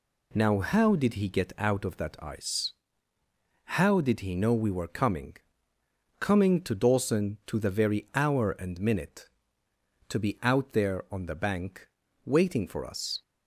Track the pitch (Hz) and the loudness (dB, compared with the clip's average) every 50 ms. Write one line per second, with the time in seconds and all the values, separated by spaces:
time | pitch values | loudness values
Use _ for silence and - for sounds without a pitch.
0 | _ _ _ _ _ _ - 104 110 107 104 98 95 - - 214 226 220 208 160 | _ _ _ _ _ _ -2 0 2 2 2 0 0 0 2 2 4 4 4 2
1 | 131 120 - 98 101 95 - 98 90 - - - 101 107 104 101 - 95 - - | 2 0 0 -2 -4 -2 0 -2 -2 -2 -4 -4 -2 -2 0 0 -2 -6 -6 -6
2 | 82 78 - - 78 76 71 - - - - - - - - _ _ _ _ _ | -8 -8 -8 -10 -12 -12 -12 -10 -10 -6 -6 -4 -6 -6 -10 _ _ _ _ _
3 | _ _ _ _ _ _ _ _ _ _ _ _ _ - - - 175 202 202 185 | _ _ _ _ _ _ _ _ _ _ _ _ _ -6 0 2 2 4 4 4
4 | 147 127 113 - 95 92 90 90 104 117 120 113 110 107 92 90 85 - _ - | 2 2 0 0 -2 -4 -2 0 2 2 2 2 2 0 0 -2 -6 -8 _ 0
5 | 135 120 92 73 67 - - - _ _ _ _ _ _ _ _ _ _ _ _ | 0 0 0 -2 -6 -10 -18 -20 _ _ _ _ _ _ _ _ _ _ _ _
6 | _ _ _ _ - - 202 208 196 190 185 180 185 - 113 95 123 120 131 127 | _ _ _ _ 0 2 4 6 6 4 4 2 0 -4 -2 2 4 4 4 4
7 | - - 120 107 104 101 104 - _ - - 110 98 101 95 110 107 107 104 104 | 2 0 0 0 0 -2 -4 -8 _ -4 -4 0 0 0 2 2 2 2 2 -2
8 | - _ - 131 147 151 143 131 113 98 - - 95 92 90 85 98 117 117 90 | -4 _ -2 -2 0 0 0 0 0 -2 -2 -4 -8 -8 -6 -2 0 0 0 0
9 | 71 - _ - - _ _ _ _ _ _ _ _ _ _ _ _ _ _ _ | -2 -8 _ -20 -20 _ _ _ _ _ _ _ _ _ _ _ _ _ _ _
10 | _ _ - 110 95 101 - - - 123 131 139 135 _ - 110 101 98 95 92 | _ _ -4 -2 -2 -2 -4 0 0 2 2 2 0 _ 0 0 0 0 -2 -4
11 | - _ 101 95 90 82 80 85 104 101 98 87 87 95 _ - - _ _ _ | -8 _ -10 -8 -8 -8 -6 -4 -4 -2 -2 -4 -6 -8 _ -14 -20 _ _ _
12 | _ _ _ _ _ 120 127 160 190 175 - 123 90 - - 76 64 60 - - | _ _ _ _ _ 2 2 2 2 2 0 -2 -4 -2 -6 -8 -8 -8 -10 -10
13 | - - - - _ _ _ _ _ | -8 -8 -8 -10 _ _ _ _ _